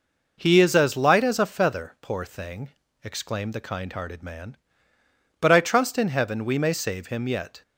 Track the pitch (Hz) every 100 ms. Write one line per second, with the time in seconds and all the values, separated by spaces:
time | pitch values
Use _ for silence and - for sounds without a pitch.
0 | _ _ _ _ 170 175 180 175 143 127
1 | 139 185 254 226 202 - 180 90 82 _
2 | - 101 90 - 85 90 139 _ _ _
3 | 110 - - 107 104 110 - 92 92 95
4 | 87 85 85 82 95 135 _ _ _ _
5 | _ _ _ _ 160 170 170 247 254 -
6 | 208 135 110 110 110 135 151 165 - 95
7 | 92 117 123 117 85 - _